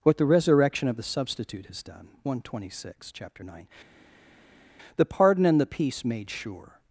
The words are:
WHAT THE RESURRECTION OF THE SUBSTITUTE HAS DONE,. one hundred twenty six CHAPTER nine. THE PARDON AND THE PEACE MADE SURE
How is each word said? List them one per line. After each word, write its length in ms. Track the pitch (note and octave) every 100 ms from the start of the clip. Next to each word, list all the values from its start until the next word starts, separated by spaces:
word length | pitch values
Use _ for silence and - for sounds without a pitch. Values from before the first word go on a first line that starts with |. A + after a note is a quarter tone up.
WHAT 140 | D#3 D#3
THE 80 |
RESURRECTION 600 | D3 E3+ E3 C#3+ C#3 - C3+
OF 100 | A#2
THE 80 |
SUBSTITUTE 600 | A2 - C3 - A2 G2 F#2+
HAS 180 | F#2
DONE,. 240 | - F2 F2+ _
one 160 | C#3+ B2+
hundred 80 | -
twenty 440 | A2 F#2+ - F#2
six 220 | - -
CHAPTER 320 | - F2+ -
nine. 260 | F#2 E2 D#2+ - - _ _ _ _ _ _ _ _ - - -
THE 100 | D#3+
PARDON 380 | - G3 F#3
AND 160 | F3+ D#3
THE 60 |
PEACE 400 | C3+ - C#3+ -
MADE 260 | A#2+ A2+ G2+
SURE 500 | - A2+ F2+ C#2 _ _